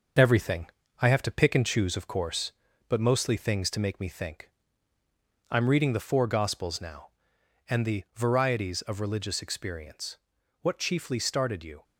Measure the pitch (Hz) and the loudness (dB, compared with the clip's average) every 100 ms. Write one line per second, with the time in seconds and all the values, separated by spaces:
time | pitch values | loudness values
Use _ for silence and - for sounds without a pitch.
0 | _ - 127 113 - 87 82 _ _ _ | _ 6 8 6 4 -6 -6 _ _ _
1 | 123 131 - - 151 135 117 117 92 90 | 4 4 0 2 4 4 2 2 0 -2
2 | - 95 82 - - _ _ _ _ 117 | -4 -4 -4 -6 -8 _ _ _ _ 2
3 | 117 131 - 110 - 101 92 - 101 - | 4 2 2 0 0 -2 -2 -2 -4 -4
4 | 95 - 85 76 - _ _ _ _ _ | -10 -8 -10 -10 -20 _ _ _ _ _
5 | _ _ _ _ _ 120 120 147 143 110 | _ _ _ _ _ 0 4 4 2 0
6 | - 135 120 107 104 - 87 82 85 71 | 0 0 2 0 -2 -4 -6 -8 -10 -14
7 | - _ _ _ _ _ - 120 113 104 | -20 _ _ _ _ _ -4 -2 0 -4
8 | - - 120 127 131 117 95 87 - 101 | -6 -2 0 2 2 0 -2 -6 -8 -6
9 | 104 107 101 - - - 98 85 76 - | -4 -4 -4 -8 -8 -8 -8 -10 -14 -14
10 | - - _ _ _ _ 170 - - 175 | -14 -14 _ _ _ _ -6 -4 -4 -4
11 | - 123 - 139 131 98 80 76 _ | -4 -4 -2 -2 -2 -4 -10 -16 _